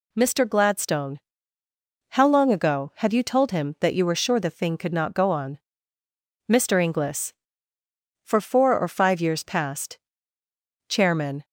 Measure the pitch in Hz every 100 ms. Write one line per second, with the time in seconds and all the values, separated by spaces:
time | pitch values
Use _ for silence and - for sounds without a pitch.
0 | _ 220 247 - 240 208 208 202 - 151
1 | 139 143 _ _ _ _ _ _ _ _
2 | _ - 277 285 269 185 160 139 139 -
3 | 220 233 247 254 277 175 143 - 175 180
4 | 175 170 - 247 175 - 175 165 175 165
5 | 156 - 196 156 135 143 _ _ _ _
6 | _ _ _ _ - 233 - 190 170 160
7 | 143 147 - _ _ _ _ _ _ _
8 | _ _ - 214 - 254 262 240 175 -
9 | 190 180 165 160 - 180 143 143 - -
10 | _ _ _ _ _ _ _ _ _ -
11 | 185 165 143 139 -